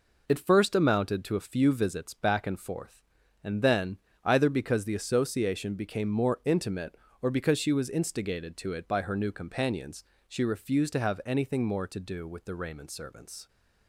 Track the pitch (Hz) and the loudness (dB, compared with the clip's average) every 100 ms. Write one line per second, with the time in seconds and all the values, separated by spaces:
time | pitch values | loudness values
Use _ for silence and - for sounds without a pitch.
0 | _ _ - 139 - 190 208 196 147 104 | _ _ 0 0 6 6 6 4 4 4
1 | 98 101 - 104 - 123 139 131 101 87 | 2 -2 -2 -4 -2 4 4 4 0 0
2 | - - 104 104 - 92 - 95 - - | -10 -2 2 2 -2 -6 -6 -10 -10 -20
3 | _ _ _ _ 104 104 131 113 92 95 | _ _ _ _ -4 2 4 4 0 -8
4 | _ _ - 131 147 139 - 117 104 101 | _ _ 2 4 4 2 0 0 0 -4
5 | - 123 139 131 104 92 101 101 104 107 | 0 0 0 0 -2 -2 -4 -6 -6 -2
6 | 107 104 123 120 147 170 113 92 82 - | 0 2 0 0 2 0 0 -4 -6 -12
7 | _ _ 127 127 160 147 - 143 131 160 | _ _ -2 0 2 2 2 0 0 -2
8 | - - 98 87 82 85 95 85 - 101 | -2 -4 -4 -4 -6 -8 -6 -6 -2 -2
9 | 95 98 104 - 85 - 131 92 71 - | 0 -2 -2 -4 -8 -4 -2 -2 -6 -14
10 | _ _ _ - 120 107 - 139 151 139 | _ _ _ -2 -2 -2 0 0 0 0
11 | 110 98 - 135 135 135 113 98 92 101 | -2 -2 -2 -2 0 0 0 -2 -4 -8
12 | 92 90 82 85 - 87 85 76 73 - | -8 -8 -8 -10 -10 -6 -6 -8 -14 -12
13 | 73 - - - - _ _ _ | -14 -14 -18 -18 -18 _ _ _